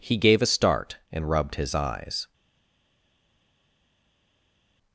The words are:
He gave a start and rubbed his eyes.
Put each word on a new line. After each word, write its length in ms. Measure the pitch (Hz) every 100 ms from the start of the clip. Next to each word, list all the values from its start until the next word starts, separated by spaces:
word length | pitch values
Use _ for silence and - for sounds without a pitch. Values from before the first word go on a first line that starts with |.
He 140 | - 117
gave 240 | 107 110
a 60 | 120
start 500 | - 98 62 - - _
and 180 | 80 78
rubbed 260 | 78 71
his 200 | - 69
eyes. 520 | 76 71 50 - - - _ _ _ _ _ _ _ _ _ _ _ _ _ _ _ _ _ _ _ _ _ _ _ _ _ _